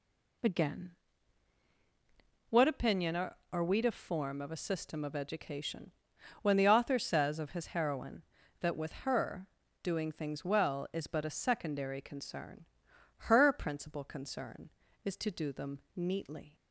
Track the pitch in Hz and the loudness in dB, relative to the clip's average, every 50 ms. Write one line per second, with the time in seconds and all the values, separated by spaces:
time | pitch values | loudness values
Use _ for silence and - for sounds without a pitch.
0 | _ _ _ _ _ _ _ _ - 220 175 - 160 147 - 180 180 180 - _ | _ _ _ _ _ _ _ _ 0 2 2 2 0 0 0 -8 -12 -12 -14 _
1 | _ _ _ _ _ _ _ _ _ _ _ _ _ _ _ _ _ _ _ _ | _ _ _ _ _ _ _ _ _ _ _ _ _ _ _ _ _ _ _ _
2 | _ _ _ - _ _ _ _ _ _ 226 233 254 302 302 - - 233 202 190 | _ _ _ -20 _ _ _ _ _ _ 6 8 8 8 4 2 2 2 4 4
3 | 175 165 170 175 185 - - _ _ _ - 175 170 170 196 220 226 240 220 - | 2 0 0 -2 -2 -4 -8 _ _ _ -2 -2 2 2 2 2 2 0 -2 -2
4 | - - 175 156 143 139 139 143 143 147 160 156 - - 196 180 - - - 151 | -6 -4 -2 -2 -2 -2 -4 -6 -6 -6 -8 -8 -4 -4 -4 -4 -4 -8 -6 -6
5 | 147 147 147 143 143 - 160 160 - - 147 147 147 - - - - 175 _ _ | -6 -4 -4 -4 -4 -4 -8 -10 -8 -8 -8 -6 -6 -8 -8 -10 -14 -16 _ _
6 | _ _ _ _ - - - - - 208 196 196 196 202 214 240 240 - 269 233 | _ _ _ _ -20 -20 -20 0 2 4 6 6 8 8 8 6 6 4 0 0
7 | - - - 156 143 147 151 160 156 143 - 175 - - - 175 160 147 143 131 | 0 2 2 4 4 2 0 -4 -6 -4 -6 -6 -6 -4 -2 0 0 0 -2 -2
8 | 123 139 147 165 - _ _ _ _ _ _ _ - 170 - - 156 151 - - | -6 -8 -10 -12 -16 _ _ _ _ _ _ _ -2 -2 0 0 -4 -6 -6 -4
9 | - 269 262 196 131 - - 180 190 _ _ _ _ _ _ _ - 180 170 160 | 0 2 2 2 2 0 -4 -10 -12 _ _ _ _ _ _ _ -4 -2 0 0
10 | 156 156 - - 156 151 151 147 - 175 208 214 185 147 139 139 139 - - - | 0 -2 -4 -4 -4 -4 -4 -4 -2 2 2 4 4 2 0 -2 -6 -4 -6 -6
11 | 151 - - 156 151 151 - - - 254 240 - - 156 147 143 139 135 135 139 | -6 -2 -4 -4 -2 -4 -6 -2 0 0 0 0 -2 -4 -2 -2 -4 -4 -4 -6
12 | - - 143 143 - - - 139 - - - - 165 _ _ _ _ _ - - | -8 -8 -10 -10 -10 -10 -10 -10 -10 -10 -14 -16 -20 _ _ _ _ _ -20 -20
13 | - _ _ _ - - 226 247 285 285 269 - - 165 143 143 - 151 - 151 | -20 _ _ _ 2 4 6 6 6 6 4 0 -4 -4 -4 -6 -8 -8 -8 -8
14 | 139 - - 139 139 131 - 139 131 117 - - 156 160 _ _ _ _ _ _ | -8 -6 -8 -8 -8 -6 -8 -8 -8 -8 -10 -14 -16 -18 _ _ _ _ _ _
15 | _ 196 - _ - 214 175 - 156 147 135 - 143 139 139 139 _ _ _ 180 | _ -8 -6 _ -4 -4 -2 -2 -4 -4 -2 -4 -6 -6 -6 -8 _ _ _ -2
16 | 175 180 190 196 - - 151 156 - 151 _ _ _ _ | -2 0 0 -2 -4 -6 -10 -12 -12 -16 _ _ _ _